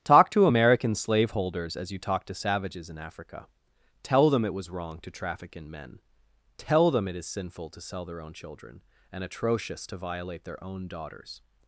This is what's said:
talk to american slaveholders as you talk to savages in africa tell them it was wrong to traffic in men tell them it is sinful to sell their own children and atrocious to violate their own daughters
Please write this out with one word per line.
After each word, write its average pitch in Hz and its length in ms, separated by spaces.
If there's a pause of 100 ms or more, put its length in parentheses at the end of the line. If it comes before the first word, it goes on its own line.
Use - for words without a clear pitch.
talk 147 280
to 202 160
american 120 500
slaveholders 95 800
as 92 160
you 95 80
talk 95 280
to 95 80
savages 95 540
in 80 100
africa 78 500 (520)
tell 143 300
them 120 140
it 95 80
was 90 180
wrong 85 300
to 92 100
traffic 87 460
in 78 120
men 73 300 (580)
tell 165 360
them 101 160
it 90 80
is 85 100
sinful 87 440
to - 100
sell 90 240
their 85 160
own 78 120
children 76 500 (280)
and 92 140
atrocious 113 600
to 98 100
violate 87 480
their 85 180
own 92 240
daughters 80 540 (260)